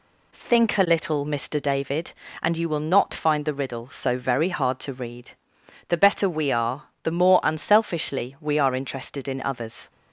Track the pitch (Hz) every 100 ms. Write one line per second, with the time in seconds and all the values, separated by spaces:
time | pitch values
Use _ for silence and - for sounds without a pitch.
0 | _ _ _ - - 233 226 - 180 165
1 | - 151 147 147 - 147 143 139 139 147
2 | - - - - - 165 170 151 156 185
3 | - - 165 151 147 139 135 117 120 -
4 | 127 127 123 127 175 165 131 127 - 131
5 | 120 120 - - _ _ - - _ 165
6 | 196 - 196 156 143 120 117 139 - _
7 | 165 170 180 185 151 156 - 214 220 165
8 | - 131 123 139 151 147 135 127 135 135
9 | - 143 131 131 - 131 113 - - _
10 | _